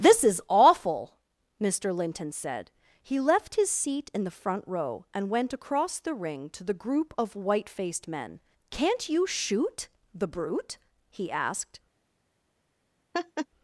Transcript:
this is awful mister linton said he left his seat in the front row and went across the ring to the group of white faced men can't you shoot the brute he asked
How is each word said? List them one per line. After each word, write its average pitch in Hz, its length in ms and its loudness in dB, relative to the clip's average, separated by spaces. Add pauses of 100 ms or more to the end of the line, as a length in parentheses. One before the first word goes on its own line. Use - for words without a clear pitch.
this 453 220 8
is 202 260 4
awful 190 680 6 (400)
mister 196 340 -2
linton 165 380 -4
said 123 400 -8 (320)
he 269 160 -2
left 320 340 2
his 403 160 2
seat 285 460 -2
in 208 80 0
the 180 140 -6
front 196 300 -4
row 151 460 -4
and 196 160 -4
went 240 240 0
across 285 460 -2
the 320 160 -6
ring 156 380 -8
to - 100 -16
the 196 100 -2
group 277 460 -2
of 220 160 -4
white 202 340 -2
faced - 380 -6
men 131 320 -8 (320)
can't 381 380 -2
you 339 180 0
shoot - 640 -2 (220)
the 185 160 -6
brute 170 520 -6 (320)
he 185 200 -6
asked 143 500 -4 (1800)